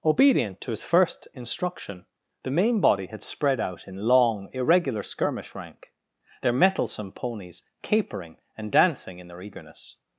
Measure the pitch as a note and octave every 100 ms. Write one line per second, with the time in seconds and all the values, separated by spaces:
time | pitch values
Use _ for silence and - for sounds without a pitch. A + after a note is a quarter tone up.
0 | D#3 D3 C#4 F#3 A2 F#2 - A2 - E3+
1 | F#3+ - - C3 A#2+ - F3+ - - F2+
2 | _ _ _ _ C3+ C#3+ A3 A3+ D3 G2
3 | F#2+ G#2 - - C#3+ B2+ G2 F2+ - F#2+
4 | A2 B2+ A#2+ G#2+ G2 B2+ B2+ F3+ D3+ A2
5 | - - D3 A#2+ - G2+ E2+ - - _
6 | _ _ _ _ B2+ B2 F#3 F#3 A#2+ -
7 | G2 - B2 A2+ F2+ - _ _ - A3
8 | - G2+ E2+ - _ - G#2+ C#3 F3+ C#3+
9 | - F2+ F2 F2 G2+ F#2+ D#2 - - -
10 | _